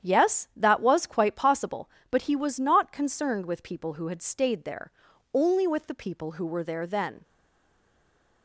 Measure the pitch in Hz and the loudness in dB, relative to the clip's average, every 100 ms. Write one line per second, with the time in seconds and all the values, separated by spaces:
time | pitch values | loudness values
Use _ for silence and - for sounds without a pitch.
0 | 180 190 392 - - - 208 208 240 320 | 4 4 4 2 -10 0 2 4 4 2
1 | - - 214 - 269 277 196 - - _ | 2 0 0 2 2 2 -2 -8 -12 _
2 | _ 254 - 285 285 254 269 349 359 - | _ -2 0 -2 -2 -2 2 2 2 -4
3 | 285 - 294 208 175 175 - 170 160 156 | -6 -2 -2 -2 -4 -6 -6 -8 -8 -6
4 | 165 175 - - 262 202 151 - - _ | -8 -6 -10 -2 0 0 -6 -12 -14 _
5 | _ _ _ 269 339 370 370 302 - 277 | _ _ _ 2 4 2 2 -2 -4 -10
6 | 196 165 160 160 165 175 165 165 175 202 | -8 -8 -10 -6 -4 -4 -4 -6 -4 -2
7 | 170 - _ _ _ _ _ _ _ _ | -4 -8 _ _ _ _ _ _ _ _
8 | _ _ _ _ | _ _ _ _